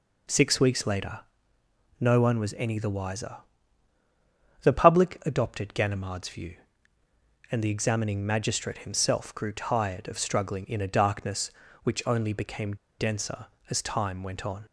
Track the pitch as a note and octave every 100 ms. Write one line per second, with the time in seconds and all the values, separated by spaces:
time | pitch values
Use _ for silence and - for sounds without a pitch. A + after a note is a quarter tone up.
0 | _ _ - - C#3 - C3 B2+ - G2
1 | - - - _ _ _ _ _ _ _
2 | A#2+ A#2+ A#2+ A#2 G#2 - A#2 G#2+ G#2 G2
3 | F#2+ F#2+ - - _ _ _ _ _ _
4 | _ _ _ _ _ _ D3+ - E3+ E3
5 | F#3 - - C3+ A#2 - G#2 - G#2 G2
6 | F#2+ F2+ - - F2 - _ _ _ _
7 | _ _ _ _ - A#2+ G#2+ G#2 - A2+
8 | A2 G2+ G2+ A2 A2+ - G#2+ - - G2+
9 | - A2+ - - G#2+ G#2 - A#2 G2+ F2+
10 | - - - A2 F#2+ G2 F#2+ A2 F#2+ A#2
11 | G2+ G2+ G#2+ G2 - - - - - A2
12 | - A#2 G#2+ G#2 G#2 - G#2 G2+ _ _
13 | A2 G#2+ - - - _ - - - -
14 | G2+ F#2 F#2+ F#2+ G#2 G2 G#2